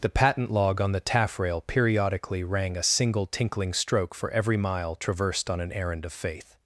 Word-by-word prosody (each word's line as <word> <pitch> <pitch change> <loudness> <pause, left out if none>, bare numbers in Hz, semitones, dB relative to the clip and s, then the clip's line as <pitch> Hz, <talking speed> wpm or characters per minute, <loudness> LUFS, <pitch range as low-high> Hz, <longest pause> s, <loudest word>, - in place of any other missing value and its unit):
The - - +1
patent 130 -2 +3
log 100 -2 +2
on 100 0 +1
the 95 - 0
taffrail 95 -6 0
periodically 100 -5 +1
rang 95 0 -2
a 85 - -5
single 110 +1 +3
tinkling 100 -3 -2
stroke 90 - 0
for - - -5
every 110 0 +2
mile 90 -5 -2
traversed 100 -1 -1
on 90 -2 -2
an 85 0 -6
errand 90 -4 -5
of 85 - -9
faith. 80 - -8
95 Hz, 190 wpm, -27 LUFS, 90-110 Hz, -, patent